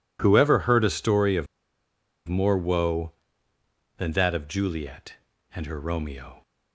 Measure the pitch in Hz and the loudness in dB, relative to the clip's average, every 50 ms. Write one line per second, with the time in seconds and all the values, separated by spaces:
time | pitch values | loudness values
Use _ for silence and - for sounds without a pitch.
0 | _ _ _ - - 101 98 117 143 143 139 101 87 120 123 117 107 101 - - | _ _ _ 0 4 6 6 6 6 4 2 0 2 2 2 4 4 2 -2 -2
1 | - 113 104 104 101 101 98 87 76 - _ _ _ _ _ _ _ _ _ _ | -2 0 2 2 2 2 0 -2 -4 -6 _ _ _ _ _ _ _ _ _ _
2 | _ _ _ _ _ 87 90 95 95 101 101 92 87 87 90 87 85 85 82 82 | _ _ _ _ _ -4 -2 0 2 2 0 0 0 0 0 0 0 0 0 -2
3 | 82 80 _ _ _ _ _ _ _ _ _ _ _ _ _ _ _ _ _ - | -6 -8 _ _ _ _ _ _ _ _ _ _ _ _ _ _ _ _ _ -6
4 | 92 82 80 95 92 90 85 80 73 76 87 98 98 95 82 80 73 67 69 - | -6 -2 0 2 0 2 0 -4 -6 -4 -4 -2 -2 -2 -4 -6 -8 -10 -12 -16
5 | _ - - _ _ _ _ _ _ _ - 87 78 73 80 73 71 82 85 82 | _ -20 -20 _ _ _ _ _ _ _ -10 -10 -8 -8 -8 -6 -4 -4 -4 -4
6 | 78 73 69 65 64 65 - - _ _ _ _ _ _ | -4 -6 -10 -12 -14 -18 -20 -20 _ _ _ _ _ _